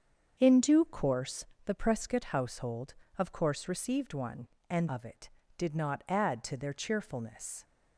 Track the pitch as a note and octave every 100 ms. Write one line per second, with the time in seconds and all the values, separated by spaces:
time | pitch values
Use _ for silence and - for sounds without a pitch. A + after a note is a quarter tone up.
0 | _ _ _ _ C4 B3+ B3 D4+ E4 -
1 | C#3+ B2+ C3+ - - - - G3 A#3 A3
2 | - B3 - C#3 B2 - B2 A#2 C3+ -
3 | - - F#3 - D#3+ C#3 - F#3 - C4+
4 | C4 C#3+ A#2+ - A#2 _ _ F3 E3+ B2
5 | A#2 - - - _ - E3+ D#3 D3+ C#3
6 | - F#3+ G3+ A#2+ - C3 C#3+ C#3 - G#3+
7 | - B2+ A2+ - - - - _ _